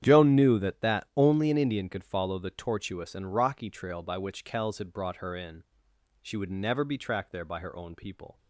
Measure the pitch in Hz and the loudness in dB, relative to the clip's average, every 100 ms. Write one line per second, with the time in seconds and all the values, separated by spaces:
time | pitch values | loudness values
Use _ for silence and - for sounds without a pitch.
0 | 131 151 147 139 139 110 95 - 113 107 | 8 8 10 8 6 4 0 -2 -2 -2
1 | - - 143 151 151 147 139 104 90 98 | -2 4 4 4 2 2 2 0 -4 -10
2 | - 98 95 95 92 - - 107 - 90 | -6 -4 -2 -4 -8 -8 -4 -4 -4 -8
3 | 85 95 95 104 127 139 107 - 90 85 | -10 -10 -4 0 0 -2 -12 -10 -10 -10
4 | 87 90 98 - - 117 110 104 92 - | -8 -6 -8 -10 -8 -6 -4 -6 -12 -8
5 | 92 - 92 90 85 80 _ _ _ _ | -8 -8 -10 -10 -12 -16 _ _ _ _
6 | _ _ - 107 95 95 104 127 143 139 | _ _ -10 -8 -6 -4 -2 -2 -4 -6
7 | - 107 - 90 82 82 85 87 85 85 | -4 -4 -4 -12 -8 -8 -10 -12 -14 -14
8 | 95 92 - _ | -14 -14 -20 _